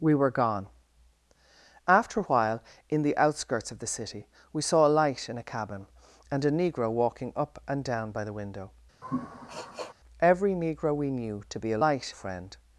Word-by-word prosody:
We 155 -1 +6
were 140 -2 +4
gone. 110 -6 0 1.2
After 210 +4 +6
a - - -4
while, 115 - +2 0.3
in 150 0 +1
the 145 - +1
outskirts 150 0 +1
of - - -16
the - - -10
city, 105 - -6 0.2
we 155 - -2
saw 155 0 +6
a 145 - +5
light 150 -6 +2
in 115 - -7
a 120 - -9
cabin 105 -5 -8 0.4
and 140 0 -1
a 145 - +4
negro 155 -8 +1
walking 120 +2 -1
up 150 0 -4
and 140 0 -3
down 115 -5 -4
by 105 - -4
the 105 0 -9
window. 100 -2 -10 1.5
Every 185 +3 +5
negro 160 -3 -1
we 145 -1 -2
knew 110 -5 -5
to - - -8
be 110 0 -3
a 110 - 0
light 145 -3 +2
friend. 95 0 -11
135 Hz, 180 wpm, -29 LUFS, 110-150 Hz, 1.5 s, We